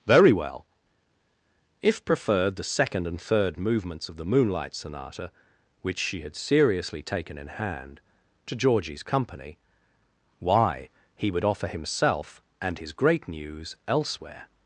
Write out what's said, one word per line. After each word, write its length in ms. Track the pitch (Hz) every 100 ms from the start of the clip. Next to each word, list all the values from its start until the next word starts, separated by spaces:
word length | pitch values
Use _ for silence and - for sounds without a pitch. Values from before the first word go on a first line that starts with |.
Very 280 | - 131 190
well, 320 | 95 71 65 _ _ _ _ _ _ _ _ _ _ _ _
if 240 | 202 208
preferred 500 | - 160 - 98 95
the 80 | 95
second 440 | - - 131 98 85
and 120 | 85
third 380 | - 110 95 80
movements 540 | 101 117 90 80 -
of 80 | 82
the 80 |
Moonlight 500 | 82 131 113 87 69
Sonata, 560 | - 78 73 65 - 90 _ _ _ _ _
which 160 | 95 -
she 240 | - 92
had 140 | 76
seriously 680 | - - 147 139 92 - 78
taken 360 | - 95 80 71
in 100 | 71
hand, 540 | - 107 73 67 69 _ _ _ _ -
to 80 |
Georgie's 480 | 120 131 113 82 71
company, 540 | - 135 120 76 69 - _ _ _ _ _ _ _ _
why, 500 | 87 107 107 67 67 _ _
he 160 | _ 107
would 140 | 90
offer 220 | 101 101 -
himself 760 | 82 76 - 147 78 - - _ _
and 180 | 92 80
his 160 | 78
great 340 | - 143 165 -
news 480 | 78 76 76 80 - -
elsewhere. 600 | 135 147 - 76 - - _